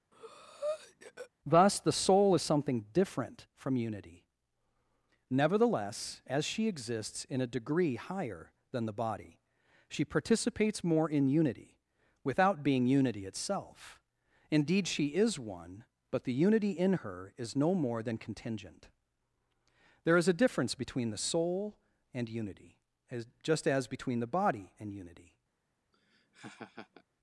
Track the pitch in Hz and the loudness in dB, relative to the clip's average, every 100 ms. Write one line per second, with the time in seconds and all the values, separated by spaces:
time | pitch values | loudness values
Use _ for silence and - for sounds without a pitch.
0 | _ _ 453 - - - 587 622 - _ | _ _ -20 -20 -20 -6 -4 -4 -10 _
1 | - - - _ - 165 196 - 160 - | -20 -16 -18 _ 4 6 6 4 -2 0
2 | - 190 202 170 - 151 139 120 104 180 | 4 6 6 4 2 0 2 -4 0 0
3 | 196 - 101 - - _ 139 127 117 104 | 0 -2 -8 -10 -20 _ -2 -2 -2 -6
4 | 87 87 _ _ _ _ _ _ _ _ | -12 -20 _ _ _ _ _ _ _ _
5 | _ _ _ 131 156 208 240 151 101 - | _ _ _ 2 4 4 4 2 -4 -8
6 | - - - 135 151 - 220 165 110 113 | -12 -14 -4 -2 -2 -2 -4 -4 -6 -6
7 | 104 - - 131 127 123 113 160 170 117 | -6 -12 -6 -4 -2 -4 -2 0 0 -2
8 | - 190 139 85 78 _ _ 127 110 104 | -8 -8 -8 -10 -16 _ _ -4 -4 -2
9 | 113 95 90 _ _ _ _ _ _ - | -4 -4 -10 _ _ _ _ _ _ -4
10 | 147 - - 226 - - 214 - 175 156 | 0 -2 2 0 0 0 -2 0 0 2
11 | 156 147 135 147 156 101 - _ _ _ | 2 2 4 4 2 0 -14 _ _ _
12 | _ _ 139 127 190 147 143 131 123 139 | _ _ -2 4 2 2 2 2 4 4
13 | 131 104 95 - - 190 104 - - - | 2 -2 -10 -8 -6 -6 -6 -20 -20 -20
14 | _ _ _ _ _ 156 147 190 180 - | _ _ _ _ _ 0 4 2 2 -2
15 | 143 160 226 185 110 87 87 95 - _ | -2 2 0 0 -10 -12 -14 -18 -20 _
16 | _ 131 - 123 180 220 208 175 185 180 | _ -4 -2 2 4 4 0 0 0 0
17 | 104 90 95 - 113 135 151 190 127 117 | -4 -12 -14 -10 -6 0 2 2 0 -2
18 | 117 113 - 104 120 110 98 - - _ | -4 -6 -8 -10 -8 -8 -10 -20 -20 _
19 | _ _ _ _ _ _ _ _ _ _ | _ _ _ _ _ _ _ _ _ _
20 | 165 170 170 170 247 - 127 - 120 131 | 4 4 4 4 2 2 -2 -4 -6 -4
21 | 117 104 - 170 170 180 208 - _ _ | -4 -4 -2 0 0 -2 -6 -12 _ _
22 | _ 127 117 113 107 85 - _ _ _ | _ -8 -6 -6 -8 -10 -20 _ _ _
23 | _ 120 117 _ - 156 160 135 127 127 | _ -12 -12 _ -2 0 2 0 -2 -8
24 | - 120 120 180 202 120 90 _ 104 98 | -4 -2 -2 0 0 -2 -10 _ -12 -10
25 | 87 85 - _ _ _ _ _ _ _ | -14 -20 -20 _ _ _ _ _ _ _
26 | _ _ _ _ 107 - 107 - 104 - | _ _ _ _ -20 -16 -18 -16 -20 -20
27 | _ _ | _ _